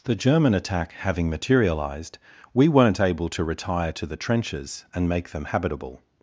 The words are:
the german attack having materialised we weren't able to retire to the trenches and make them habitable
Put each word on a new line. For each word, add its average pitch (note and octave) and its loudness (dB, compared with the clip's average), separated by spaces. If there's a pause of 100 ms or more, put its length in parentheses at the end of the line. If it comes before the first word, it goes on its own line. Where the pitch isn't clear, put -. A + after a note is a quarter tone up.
the A#2+ 0
german C3 4
attack F2 -2
having F2 -2
materialised D#2+ 0 (380)
we C3+ 6
weren't B2 6
able E2+ 0
to - -4
retire E2 -4
to - -10
the D2+ -10
trenches D#2+ -4 (120)
and F2+ 0
make F2 -2
them D2+ -8
habitable D2 -6 (220)